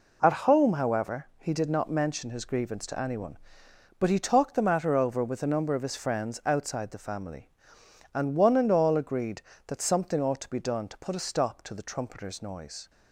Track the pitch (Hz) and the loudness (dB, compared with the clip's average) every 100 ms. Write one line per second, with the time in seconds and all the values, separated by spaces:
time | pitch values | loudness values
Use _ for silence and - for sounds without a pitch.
0 | _ _ 165 160 - 302 277 151 127 113 | _ _ 2 4 6 6 6 4 2 0
1 | 107 123 - _ - 156 151 156 - 156 | 0 -6 -10 _ -4 -2 0 0 0 0
2 | 151 - 120 120 - 127 117 107 - - | 0 -2 -8 -8 -4 -2 -2 -6 -8 -6
3 | 131 117 87 71 - - - - _ _ | -4 -6 -8 -12 -20 -20 -20 -20 _ _
4 | 180 190 - 254 285 - 202 165 160 139 | 2 2 4 4 4 0 2 2 2 2
5 | 127 123 120 127 147 151 156 139 131 - | 2 0 -2 -2 0 0 0 -2 -4 -6
6 | 135 110 110 117 - 147 - 123 107 104 | -2 -2 -4 -4 -2 -2 -2 -6 -8 -10
7 | - 101 92 80 - _ _ - - - | -8 -8 -8 -12 -18 _ _ -20 -20 -20
8 | - 135 143 147 214 254 240 175 160 156 | -10 -4 -2 4 4 6 4 4 6 2
9 | 143 131 117 101 - - - 139 - 180 | 0 -2 -2 -6 -14 -20 -12 -6 0 0
10 | 180 160 135 135 - 127 127 117 104 - | 0 0 0 -2 -4 -4 -2 -4 -4 -10
11 | - 185 - - 123 - - 101 - - | -8 -6 -4 0 0 -2 -14 -12 -8 -8
12 | 123 - 98 - 107 92 76 - - _ | -8 -8 -12 -10 -10 -10 -12 -16 -18 _
13 | _ | _